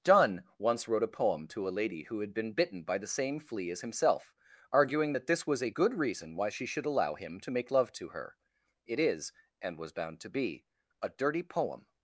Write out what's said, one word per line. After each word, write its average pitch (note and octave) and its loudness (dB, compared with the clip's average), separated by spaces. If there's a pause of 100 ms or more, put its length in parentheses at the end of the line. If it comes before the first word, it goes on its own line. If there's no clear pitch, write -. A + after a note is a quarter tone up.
Donne C#3 6 (140)
once A#2 2
wrote A2 2
a A2 0
poem E2+ 0
to G2 -4
a - 0
lady F#2 -2
who G#2+ -6
had G#2 -6
been A2 -4
bitten G2 0
by F#2 -2
the G2 -6
same C#3 -4
flea G#2 -4
as F2 -6
himself, - 0 (380)
arguing D3 4
that C3 -2
this E3 0
was C#3 0
a A#2+ -2
good F#3+ 2
reason F#2+ -4
why G2+ -2
she - -6
should C#3+ -6
allow G#2+ 0
him E2+ -10
to - -10
make B2 -2
love C3 4
to E2+ -10
her. - -10 (480)
It A#2 -2
is, G2+ 0 (300)
and F2 -6
was D#2+ -10
bound D#2+ -8
to G#2 -14
be, G2 -4 (360)
a G#2 -4
dirty D3 -2
poem. C3+ -4 (160)